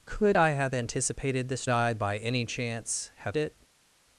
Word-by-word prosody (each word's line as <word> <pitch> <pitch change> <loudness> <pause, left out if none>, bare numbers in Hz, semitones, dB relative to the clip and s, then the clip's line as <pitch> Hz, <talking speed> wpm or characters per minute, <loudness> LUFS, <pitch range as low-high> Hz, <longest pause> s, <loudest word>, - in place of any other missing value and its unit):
Could 205 -2 +3
I 165 -3 +7
have 135 -2 0
anticipated 130 +1 -1
this 130 -2 -3
I 120 -1 +3
by 100 -1 -2
any 120 +2 -1
chance 115 +1 -3
have 155 - -5
it? 150 0 -2
125 Hz, 160 wpm, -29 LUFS, 115-140 Hz, -, I